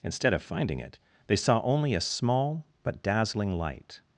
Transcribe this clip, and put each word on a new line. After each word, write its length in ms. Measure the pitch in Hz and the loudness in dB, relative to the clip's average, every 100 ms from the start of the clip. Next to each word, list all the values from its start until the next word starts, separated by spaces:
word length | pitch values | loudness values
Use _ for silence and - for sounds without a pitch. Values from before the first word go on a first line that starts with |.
Instead 300 | - - 131 | -4 0 2
of 80 | 85 | 2
finding 380 | - - 151 65 | -2 -2 -2 -2
it, 180 | 60 - _ _ - | -8 -16 _ _ 0
they 80 | |
saw 260 | 104 - 113 | 2 4 4
only 300 | 120 127 147 | 4 0 2
a 80 | 92 | 0
small 640 | - - 120 127 139 160 - _ | -2 -2 0 2 0 -4 -10 _
but 200 | - - | -6 -4
dazzling 540 | 98 107 110 107 101 87 | -2 0 0 0 0 0
light. 440 | 80 64 - - _ | -2 -6 -16 -20 _